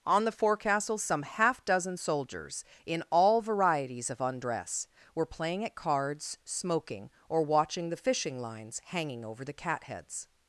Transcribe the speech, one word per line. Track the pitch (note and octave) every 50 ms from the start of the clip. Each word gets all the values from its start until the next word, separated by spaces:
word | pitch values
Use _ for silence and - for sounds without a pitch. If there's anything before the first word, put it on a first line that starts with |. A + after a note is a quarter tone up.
| _
On | - F3+ G#3 A3
the | A3+
forecastle, | G#3+ - A3+ G#3 G#3+ G#3 - G#3+ G3+ G#3+ G#3 - A3
some | G#3 - - E3+ D3
half | C#3+ - - - A3 A#3+ C4 - _
dozen | - F#3+ F#3 F3 F#3+ F3+
soldiers, | F3 - - D#3 D3 C3+ - - E2+ D2+ C#2+ - - - - - - _
in | - E3 E3+ - _
all | - E3+ F#3 G3+ A3 A3+
varieties | G#3 A3 G#3+ G3+ F#3+ F3+ D#3+ C#3+ C#3 B2+ B2 A#2+ A#2+ -
of | B2+ -
undress, | C3 B2+ C3 B2+ B2+ B2 A#2 G2+ F2 - - - - _ _ _ - - _
were | E3 D#3+
playing | - - - E3 E3 F3 G3
at | A3+ A3 _
cards, | - - E3+ D3 C#3 C#3 C#3 D3 D3+ - - - _ _
smoking, | - - - - F3+ E3+ D#3 - - A2+ G2 G#2+ - _ _ _
or | _ D#3 E3
watching | D#3 D3 D3+ D3+ D#3 D#3+ - F#3 E3+ E3+
the | E3+
fishing | - - C4 B3+ - - D#3 C3+ B2
lines | A#2+ A2+ A2+ A2 A2 A2 - -
hanging | _ - F#3 F3+ D#3+ D3 B2+ A#2 A2+
over | A2 A2 A#2 C3+
the | C#3
catheads. | - - - F3+ D#3 - - - A#2+ F2 - _ - - - _ _ _ _